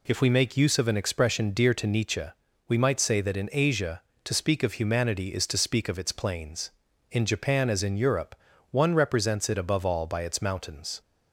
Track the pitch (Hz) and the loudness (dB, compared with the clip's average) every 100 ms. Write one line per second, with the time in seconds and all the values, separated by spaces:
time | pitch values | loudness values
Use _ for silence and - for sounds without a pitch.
0 | - 117 131 127 127 - 143 - 117 104 | -2 2 4 4 2 2 2 4 2 0
1 | - - 120 - 107 98 123 120 107 107 | -2 2 2 2 -2 4 2 4 0 0
2 | 107 - 73 - _ _ _ 117 131 131 | -2 -4 -6 -14 _ _ _ 2 2 2
3 | - 107 98 95 101 143 143 110 87 82 | 0 2 0 -2 -4 0 0 0 -4 -6
4 | _ _ - - - 156 117 - 107 117 | _ _ -4 -2 0 0 0 0 0 2
5 | 120 95 95 98 - 104 - 120 - 90 | 0 -2 -4 -4 -2 -2 0 0 0 -4
6 | 90 - 107 85 78 82 - _ _ _ | -6 -4 -4 -4 -8 -10 -12 _ _ _
7 | _ 123 107 104 - 135 127 101 101 98 | _ -2 0 0 0 0 2 0 0 0
8 | 131 92 78 - _ _ _ 127 160 165 | 0 0 -4 -14 _ _ _ 0 2 4
9 | 143 123 104 104 - 95 90 98 92 85 | 2 2 2 0 -2 -2 0 0 0 -2
10 | 80 87 85 - 101 92 - 71 76 - | -2 -4 -4 -4 -2 -4 -8 -12 -10 -10
11 | _ _ _ | _ _ _